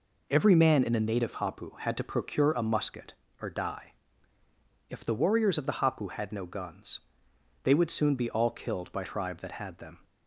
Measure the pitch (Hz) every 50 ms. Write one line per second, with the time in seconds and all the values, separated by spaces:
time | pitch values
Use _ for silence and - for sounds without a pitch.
0 | _ _ _ _ _ _ 135 147 151 214 185 160 160 160 156 139 123 117 117 113
1 | 110 110 113 123 120 107 - - 104 95 92 - 87 82 - - - 123 120 -
2 | 123 - - 127 - - - - 143 147 - 123 113 110 113 107 - - - -
3 | - - - _ _ _ _ _ - 98 87 104 95 87 - - - - _ _
4 | _ _ _ _ _ _ _ _ _ _ _ _ _ _ _ _ _ _ 117 -
5 | - - 113 107 143 190 220 226 220 208 165 156 131 139 - - - 131 - -
6 | 107 92 - - 107 101 107 101 92 87 - 101 92 85 80 - - - - -
7 | _ _ _ _ _ _ _ _ _ _ _ _ _ 135 139 160 175 160 - -
8 | 151 147 143 120 120 113 - 110 117 117 - - - 123 107 92 90 - - 98
9 | 92 - - 107 92 92 90 85 - 87 - - 104 95 87 - 95 80 78 -
10 | - _ _ _ _